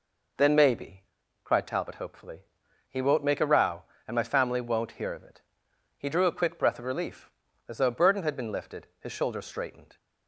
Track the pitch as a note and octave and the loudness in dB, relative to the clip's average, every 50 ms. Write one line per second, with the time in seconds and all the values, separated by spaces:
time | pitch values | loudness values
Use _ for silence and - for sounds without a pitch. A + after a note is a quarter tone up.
0 | _ _ _ _ _ _ _ - C#3 D3 D3 D3+ D3 C3+ A#2+ A2+ - - F2+ G2 | _ _ _ _ _ _ _ 2 2 4 6 6 6 6 4 0 -8 -14 -16 -20
1 | _ _ _ _ _ _ _ _ _ - B2+ G2+ G2 - A2 G2+ F2+ - F#2 - | _ _ _ _ _ _ _ _ _ 0 0 0 2 0 -4 -4 -4 -4 -8 -10
2 | F#2+ F2 - - - F#2 E2 E2 _ _ _ _ _ _ _ _ _ _ - C3 | -10 -10 -10 -16 -14 -14 -14 -14 _ _ _ _ _ _ _ _ _ _ -6 -2
3 | B2+ C#3 C#3+ D#3 C#3 C#3+ C#3+ - D#3 C#3+ D3+ C3 G#2 F#2 E2+ F2 - _ _ _ | 2 2 2 2 2 0 0 0 2 4 4 4 4 2 -2 -8 -14 _ _ _
4 | _ - A#2 A#2+ A2+ - - C3+ C3 B2 B2 B2 A#2+ A#2+ A#2 A2+ A#2 A2+ - - | _ -4 -2 -2 -2 2 2 2 2 2 0 -4 -2 -2 -2 -2 -2 -6 -8 -6
5 | A2 F#2+ E2+ E2 F#2+ - - - _ _ _ _ _ _ _ _ _ _ _ _ | -6 -6 -6 -8 -12 -20 -20 -20 _ _ _ _ _ _ _ _ _ _ _ _
6 | - C#3+ C#3 E3+ F#3 F3+ - - F3 D#3+ E3 - C#3 A#2+ - - A#2+ B2+ C3 D#3+ | -6 -2 0 0 0 0 0 0 -2 -2 -2 0 0 0 0 0 -6 -6 -4 -4
7 | F3+ - G2 - - _ _ _ _ _ _ _ _ - A#2 - C3+ B2+ A#2+ A#2+ | -6 -6 -8 -14 -20 _ _ _ _ _ _ _ _ -14 -2 0 0 0 2 4
8 | E3+ F#3 G3 G3+ E3 D#3 C#3 C3+ B2 A2 G#2 F#2+ - - - F2 - _ _ _ | 4 4 4 2 -2 -4 -4 -2 -6 -4 -4 -6 -6 -8 -12 -12 -12 _ _ _
9 | - - - - D3+ B2 G#2+ G#2 F#2+ - - - F2+ D#2+ - D#2 D2+ _ - _ | -12 -12 -4 -2 -2 -2 -2 -6 -8 -8 -6 -6 -6 -6 -8 -16 -20 _ -20 _
10 | _ _ _ _ _ | _ _ _ _ _